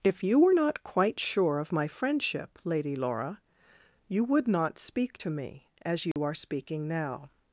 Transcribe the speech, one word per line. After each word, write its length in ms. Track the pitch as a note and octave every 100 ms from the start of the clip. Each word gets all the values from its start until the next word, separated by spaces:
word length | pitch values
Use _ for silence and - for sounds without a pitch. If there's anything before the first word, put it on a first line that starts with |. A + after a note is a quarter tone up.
"If 200 | G3 F#3
you 160 | F#3 C4
were 160 | F4+
not 320 | F4+ D4+ -
quite 340 | - - G3+ -
sure 400 | - - F3 C#3+
of 140 | D3+
my 160 | D#3+ D3+
friendship, 720 | - C4 D4 - D3 C#3 -
Lady 320 | E3+ D#3 D3
Laura, 460 | C3+ B2+ A2+ C3+ G#3 _ _ _ _ _ _ _
you 160 | G3
would 240 | A#3 C#4+ B3
not 320 | F3+ D#3+ -
speak 400 | - - B3 -
to 140 | E3+
me 380 | D3+ C3 - _ _
as 220 | - E3+
you 200 | E3+ D3+
are 100 | D3
speaking 540 | D3+ - C#3+ - D#3 D3+
now." 420 | E3 D3 B2+ C#3 _ _